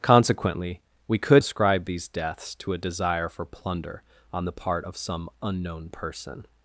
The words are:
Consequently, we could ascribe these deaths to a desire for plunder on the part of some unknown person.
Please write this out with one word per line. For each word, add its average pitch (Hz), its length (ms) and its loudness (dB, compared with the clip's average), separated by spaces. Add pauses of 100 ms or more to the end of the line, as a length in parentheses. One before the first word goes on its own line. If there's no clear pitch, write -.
Consequently, 92 800 4 (260)
we 110 120 2
could 143 240 8
ascribe 98 480 4
these 90 220 -6
deaths - 480 -8
to - 180 -6
a 87 40 -2
desire 87 520 -2
for - 160 -10
plunder - 580 -6 (300)
on 90 120 -2
the 87 60 -2
part 85 340 -4
of 92 120 -12
some 82 320 -8 (140)
unknown 87 480 -6
person. - 560 -12 (180)